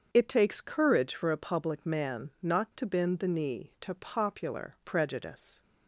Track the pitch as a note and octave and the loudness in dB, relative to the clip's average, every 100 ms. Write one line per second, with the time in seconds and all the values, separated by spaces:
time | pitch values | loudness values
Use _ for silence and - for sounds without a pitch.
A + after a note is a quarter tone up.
0 | _ A#3+ A#3 A#3+ G#3 - - - D4+ F3 | _ 2 4 2 2 0 -6 2 4 4
1 | B2+ - E3 D#3 - E3+ D#3+ D3+ E3 D#3 | 2 -2 -2 -2 -2 -2 -2 -4 -2 -2
2 | C#3 A#2+ C#3+ _ E3+ E3+ A3 - G#3+ F3+ | -2 -4 -10 _ 0 0 0 -6 -2 0
3 | F3 F3+ F#3 E3 D3 A#2 - _ - F3+ | 2 0 0 0 0 -4 -8 _ -10 -10
4 | - A#3 G#3 - D#3 - - - - F3 | -6 -2 -2 -2 -6 -6 -8 -14 -2 0
5 | D3 C3 D#2+ - - - _ _ | 0 -2 -8 -12 -20 -20 _ _